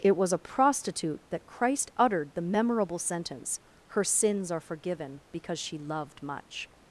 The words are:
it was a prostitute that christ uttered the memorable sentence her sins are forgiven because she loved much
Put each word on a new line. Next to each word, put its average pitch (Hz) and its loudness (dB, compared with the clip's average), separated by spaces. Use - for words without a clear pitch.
it 196 6
was 185 4
a 170 0
prostitute 202 0
that - -6
christ - -2
uttered 180 2
the 175 -4
memorable 202 2
sentence 170 -6
her 208 2
sins 202 2
are 165 0
forgiven 156 -6
because 165 -6
she - -8
loved 151 -8
much - -10